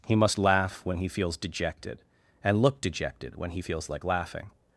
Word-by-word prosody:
He 110 - +3
must 110 -1 +5
laugh 95 -1 +4
when 90 -1 -2
he 95 +1 -2
feels 90 -4 -2
dejected - - -5 0.4
and 100 +2 +4
look 140 +1 +5
dejected 85 -6 -4
when 85 - -6
he 90 - -5
feels 80 -3 -5
like 75 +3 -7
laughing. 90 +3 -3
95 Hz, 190 wpm, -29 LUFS, 85-100 Hz, 0.4 s, must